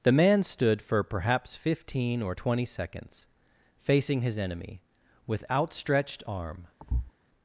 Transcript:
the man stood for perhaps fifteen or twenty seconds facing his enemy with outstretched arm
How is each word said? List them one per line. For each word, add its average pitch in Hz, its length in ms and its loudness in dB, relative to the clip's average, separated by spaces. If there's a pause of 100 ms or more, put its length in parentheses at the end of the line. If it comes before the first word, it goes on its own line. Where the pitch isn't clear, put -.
the 123 80 6
man 190 300 6
stood 110 400 2
for 104 220 0
perhaps 107 520 -2
fifteen 123 680 -2
or 92 100 -4
twenty 120 340 -2
seconds - 640 -10 (540)
facing 139 400 2
his 117 180 -2
enemy 90 420 -6 (460)
with 107 220 -4
outstretched 143 760 -2
arm 87 400 -8 (800)